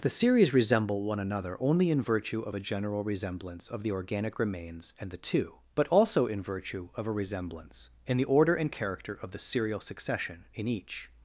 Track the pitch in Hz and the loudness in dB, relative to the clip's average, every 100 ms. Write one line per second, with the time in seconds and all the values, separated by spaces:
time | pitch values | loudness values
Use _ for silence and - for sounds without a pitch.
0 | - - 240 254 165 131 110 113 104 101 | 0 2 4 8 8 6 6 4 4 0
1 | 101 104 98 101 90 92 131 170 180 147 | -2 -2 -2 -2 -4 -2 2 4 4 4
2 | 117 113 - 110 113 101 95 101 104 104 | 4 0 0 -4 -4 -6 -4 -2 -2 -2
3 | 104 98 95 90 92 87 - 113 107 95 | -2 -2 -4 -6 -8 -12 -10 -6 -2 -2
4 | 92 104 110 - 107 92 82 85 - - | -2 -2 -2 0 -2 -2 -8 -10 -12 -10
5 | 98 87 - 151 - - _ - 147 180 | -12 -6 0 0 -2 -10 _ -2 4 4
6 | 226 165 120 101 92 92 - 95 87 - | 6 4 2 -2 -4 -6 -6 -10 -8 -6
7 | 110 104 95 95 90 82 80 - - - | -4 -2 -2 -4 -6 -8 -12 -12 -12 -12
8 | - 127 135 135 160 175 156 - 101 92 | -2 0 4 4 4 2 -2 -4 -6 -6
9 | - 104 92 101 - 123 110 104 - 95 | -10 -10 -10 -8 -4 -2 -2 -4 -8 -8
10 | - 117 - 87 - - 110 110 - - | -6 -4 -6 -10 -14 -6 -4 -4 -6 -16
11 | - - | -16 -20